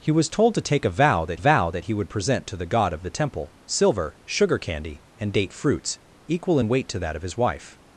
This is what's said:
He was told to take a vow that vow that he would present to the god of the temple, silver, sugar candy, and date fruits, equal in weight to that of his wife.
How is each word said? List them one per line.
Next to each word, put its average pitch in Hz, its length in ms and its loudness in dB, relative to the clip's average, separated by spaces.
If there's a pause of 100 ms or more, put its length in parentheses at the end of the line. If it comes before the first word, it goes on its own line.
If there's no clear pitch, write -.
He - 60 0
was 156 200 2
told 220 260 2
to 175 60 0
take 143 220 0
a 107 60 0
vow 98 360 2
that 82 160 -6
vow 95 340 4
that 85 160 -6
he 110 100 -2
would 101 120 -2
present 110 400 -2
to - 80 -10
the 87 120 -8
god 98 260 2
of 80 80 -8
the 101 80 -8
temple, 87 460 -6 (100)
silver, 113 600 0
sugar - 340 0
candy, 78 420 -6 (180)
and 104 140 -4
date 101 180 0
fruits, - 460 -2 (300)
equal 170 320 0
in 120 100 2
weight 127 220 0
to 101 100 -6
that 80 160 -4
of 80 80 -8
his 90 140 -8
wife. 113 420 -4 (180)